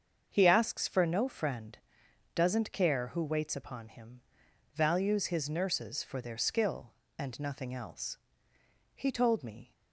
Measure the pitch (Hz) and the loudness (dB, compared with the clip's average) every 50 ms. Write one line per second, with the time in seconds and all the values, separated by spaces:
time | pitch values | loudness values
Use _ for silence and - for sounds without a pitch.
0 | _ _ _ _ _ _ - 208 190 175 180 220 226 - - - - - - 190 | _ _ _ _ _ _ 4 6 8 8 8 8 4 2 -2 -4 -6 0 2 2
1 | 175 165 165 190 247 269 - - - 147 127 117 110 110 - - _ _ _ _ | 2 4 2 0 -2 -2 -4 -2 -2 -2 -2 -4 -8 -12 -16 -18 _ _ _ _
2 | _ _ _ _ _ _ _ - 170 180 196 226 220 - - - 190 160 143 127 | _ _ _ _ _ _ _ 2 2 4 4 2 0 -2 0 2 2 2 4 2
3 | 123 117 - 170 165 143 156 156 156 - - 139 - - 131 117 113 107 - - | -2 -2 -2 -2 -2 0 0 0 0 -2 -4 -6 -6 -8 -10 -10 -10 -12 -14 -16
4 | 113 113 123 123 _ _ _ _ _ _ _ _ _ _ _ 151 156 151 170 185 | -16 -16 -16 -18 _ _ _ _ _ _ _ _ _ _ _ 0 2 2 2 2
5 | 196 202 214 208 - - 175 160 135 143 156 165 190 185 - - 113 - - - | 2 2 2 0 0 0 0 -2 0 -2 -2 -2 0 0 -2 -4 -4 -8 -8 -8
6 | - - - 131 117 120 113 110 - - - 226 220 180 131 135 131 113 _ _ | -8 -6 -6 -6 -6 -6 -6 -2 -4 0 0 2 0 0 0 -4 -10 -16 _ _
7 | _ _ _ - 147 131 123 - 147 143 135 - 135 123 127 127 113 87 - - | _ _ _ -6 -6 -6 -4 -4 -6 -6 -4 -4 -6 -6 -6 -6 -8 -8 -8 -8
8 | - - - _ _ _ _ _ _ _ _ _ _ _ _ _ _ _ _ - | -8 -8 -8 _ _ _ _ _ _ _ _ _ _ _ _ _ _ _ _ -4
9 | - 277 - - 247 233 226 - - 117 104 117 - _ _ _ _ _ | -4 -4 0 2 2 2 2 0 -2 -10 -10 -12 -18 _ _ _ _ _